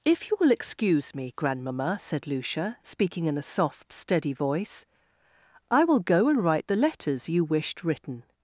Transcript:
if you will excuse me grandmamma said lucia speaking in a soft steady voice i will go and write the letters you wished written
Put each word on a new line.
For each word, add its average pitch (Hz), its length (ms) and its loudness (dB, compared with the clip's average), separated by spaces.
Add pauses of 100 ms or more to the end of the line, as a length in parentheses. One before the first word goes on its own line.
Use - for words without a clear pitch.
if - 280 0
you 427 80 0
will 330 100 6
excuse 185 640 0
me 131 220 -8
grandmamma 135 640 -2
said - 260 -6
lucia 156 560 -4
speaking 175 460 -2
in 147 100 -2
a 143 60 -4
soft - 500 -2
steady - 400 -2
voice 151 540 -4 (840)
i 277 140 6
will 320 160 4
go 180 280 4
and 285 160 4
write 160 240 2
the 196 140 0
letters 151 460 -2
you 170 160 2
wished 156 400 -2
written 135 400 -6 (200)